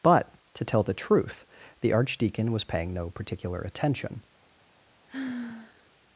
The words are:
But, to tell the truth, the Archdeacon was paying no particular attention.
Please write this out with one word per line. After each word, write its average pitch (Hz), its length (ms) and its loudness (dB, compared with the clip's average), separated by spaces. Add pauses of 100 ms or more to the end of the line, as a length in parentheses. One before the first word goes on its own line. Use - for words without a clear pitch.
But, 170 300 6 (200)
to - 100 -6
tell 110 180 2
the 98 120 0
truth, - 520 0 (360)
the 110 100 2
Archdeacon 113 640 2
was 107 100 -2
paying 87 300 -4
no 85 160 -4
particular 90 500 -6
attention. - 640 -4 (1900)